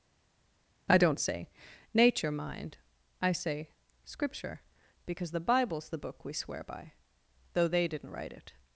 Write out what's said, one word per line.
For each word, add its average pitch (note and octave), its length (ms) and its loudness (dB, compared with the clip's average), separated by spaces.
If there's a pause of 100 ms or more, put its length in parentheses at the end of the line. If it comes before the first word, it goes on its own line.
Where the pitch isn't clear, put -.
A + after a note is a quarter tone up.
(880)
I F#3 80 8
don't E3 220 6
say F2 300 -4 (440)
Nature, A3+ 380 6
mind, D3 460 -6 (440)
I F#3 120 2
say, D#3 360 -4 (360)
Scripture, - 560 -6 (440)
because F3 260 -4
the E3 100 0
Bible's G#3 480 2
the D3+ 100 -4
book - 260 -8
we C#3+ 80 -8
swear - 300 -8
by, - 300 -12 (600)
though E3+ 160 4
they F3 180 2
didn't D#3 240 -6
write - 220 -6
it." - 200 -16 (240)